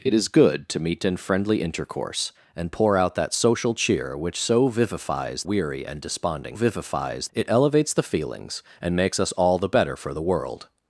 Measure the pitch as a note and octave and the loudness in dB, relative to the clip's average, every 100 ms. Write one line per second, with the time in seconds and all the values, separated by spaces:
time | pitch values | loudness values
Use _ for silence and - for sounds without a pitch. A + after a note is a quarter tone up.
0 | G2+ A2 G2 D#3+ A#2 C#2+ - - E2 E2+ | 4 2 4 6 6 4 -6 -4 -2 0
1 | G2 F2+ - F#2+ G2+ G#2+ E2+ D#2+ D2+ - | -2 -2 -2 -2 2 0 0 -4 -8 -6
2 | - - - _ _ - E2+ - G#2+ F#2+ | -6 -6 -8 _ _ -8 -8 2 4 4
3 | F2+ - D#2+ - A#2 A#2 B2 A2+ - E2+ | 2 0 -2 2 2 2 0 -2 0 0
4 | B1+ C#2 E2+ - - A#2 C3+ A2+ A2+ E2+ | -2 -6 -6 -4 0 2 2 2 -2 -2
5 | - C#2 B1+ C2 E2+ G2+ D2+ C#2 - D2 | -4 -4 -4 -6 -2 -2 -2 -6 -8 -10
6 | D#2 - F2 D2+ B1 D#2+ A#2 A#2 - D2 | -8 -4 -4 -4 -8 0 0 0 -4 -4
7 | C3 - - A#2+ - A2+ C#3+ D3+ D3+ - | -4 -6 -6 -4 2 4 4 2 2 -2
8 | - E2+ C#2+ G#1 G#1 - - - F2 F2 | 0 -2 -2 -8 -10 -14 -14 -6 -2 2
9 | F#2 - F#2 - F2+ F2+ F#2+ B2 D2+ C2 | 2 0 -2 2 2 4 2 2 2 -2
10 | C#2+ D2 E2 F2 B1+ A#1+ - _ | -6 -4 0 0 -2 -10 -14 _